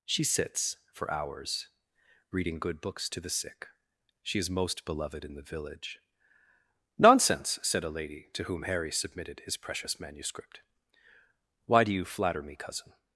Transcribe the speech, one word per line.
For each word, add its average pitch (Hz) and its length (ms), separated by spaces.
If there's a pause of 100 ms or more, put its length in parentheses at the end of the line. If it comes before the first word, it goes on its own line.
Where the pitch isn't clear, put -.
She - 180
sits - 540 (160)
for - 180
hours 71 580 (640)
reading 85 280
good 85 200
books - 300
to - 100
the 87 100
sick: - 380 (560)
she - 160
is 90 100
most 92 360
beloved 76 400
in 73 100
the 71 60
village." 76 580 (960)
"Nonsense!" 214 640
said 90 220
a 82 60
lady 76 440
to 92 100
whom 87 200
Harry 85 280
submitted - 500
his - 160
precious - 420
manuscript. - 600 (1040)
"Why 117 180
do 104 100
you 92 120
flatter 85 360
me, 73 140
cousin?" - 380 (220)